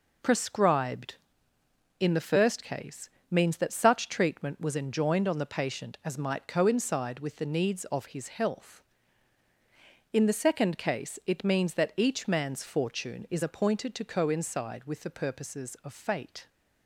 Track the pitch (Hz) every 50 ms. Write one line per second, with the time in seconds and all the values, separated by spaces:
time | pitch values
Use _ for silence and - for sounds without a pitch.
0 | _ _ _ _ - - 247 - - - - - 202 180 156 139 131 127 123 120
1 | 123 - - _ _ _ _ _ _ _ _ _ _ _ _ _ _ _ _ _
2 | 185 180 170 160 - - 156 196 208 233 - - - - - - - - - -
3 | - - _ _ _ _ 175 170 175 170 160 - 175 - - - - 226 240 -
4 | - - - - 190 156 - - - 143 151 - 156 156 135 151 139 139 123 156
5 | 151 151 160 190 196 190 170 151 143 - - - 139 135 - - - 117 - _
6 | - 165 127 143 143 135 139 - - - - 175 180 214 233 240 - - 165 135
7 | 123 120 123 135 143 151 - - 156 147 151 165 180 196 202 185 - - - 135
8 | - - - 139 123 - - - 226 190 117 - - - - - _ _ _ _
9 | _ _ _ _ _ _ _ _ _ _ _ _ _ _ _ _ - - - _
10 | _ _ - 220 220 208 214 - - 311 311 - 233 180 165 - - 165 131 110
11 | - - - - _ - 185 - - 196 190 190 185 170 - - 160 151 - -
12 | 220 269 262 - - - 180 156 143 139 135 - - - - 156 131 117 - -
13 | - 127 120 - 208 - 180 160 165 160 - - 208 208 220 208 - 254 - -
14 | 214 - - 185 165 151 156 160 165 - - 143 120 113 117 117 127 143 151 -
15 | - 165 _ - 151 139 127 - 143 - - 143 131 123 - - _ 139 - -
16 | - - 208 151 120 - _ - - _ _ _ _ _ _ _ _